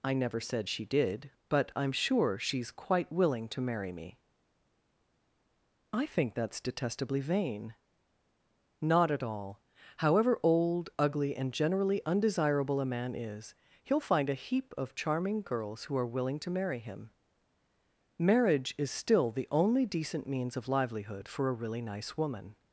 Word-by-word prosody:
'I 135 0 +1
never 120 -3 0
said 115 -3 -3
she 110 - -2
did; 140 +1 0 0.2
but 145 -3 +2
I'm 140 -1 0
sure 230 - +3
she's 125 +1 -2
quite 180 -4 0
willing 150 -10 +2
to 130 - -5
marry 110 -7 -3
me.' 90 0 -13 1.7
'I 250 +6 0
think 160 - -1
that's 115 -3 -3
detestably 130 +2 -3
vain.' 135 - -2 1.1
'Not 165 +1 +5
at 140 -2 -1
all. 100 -4 -7 0.4
However 215 +10 +5
old, 170 +1 +3
ugly, 145 -1 +1
and 130 0 -3
generally 195 +7 +2
undesirable 155 -7 +2
a 135 - 0
man 125 -1 -3
is, 110 -2 -9 0.3
he'll 280 +2 +2
find 145 - +2
a 135 -2 -2
heap 260 - -3
of 130 0 -5
charming 185 +8 0
girls 110 - -5
who 140 - -2
are 125 -1 0
willing 130 +4 -2
to 180 - -7
marry 185 -6 -2
him. 110 -1 -13 1.1
Marriage 175 - +4
is 145 -2 -2
still 220 - +3
the 130 +2 -4
only 215 - +4
decent 165 - -4
means 125 -3 -3
of 125 -4 -6
livelihood 110 -7 -2
for 135 -1 -1
a - - 0
really 115 -1 -5
nice 105 +2 -8
woman.' 115 - -4
135 Hz, 155 wpm, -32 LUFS, 120-170 Hz, 1.7 s, Not